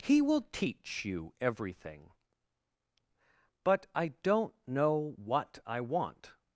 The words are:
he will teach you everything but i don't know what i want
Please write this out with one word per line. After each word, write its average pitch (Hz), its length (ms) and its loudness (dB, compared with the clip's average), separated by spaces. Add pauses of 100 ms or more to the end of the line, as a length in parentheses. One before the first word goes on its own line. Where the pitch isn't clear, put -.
he 294 180 6
will 294 200 4 (100)
teach - 540 -6
you 87 340 -4
everything 90 720 -4 (1500)
but 190 300 2
i 160 160 0 (140)
don't 208 320 0 (120)
know 151 500 0
what 113 480 -2
i 117 160 -4
want 117 520 -6 (220)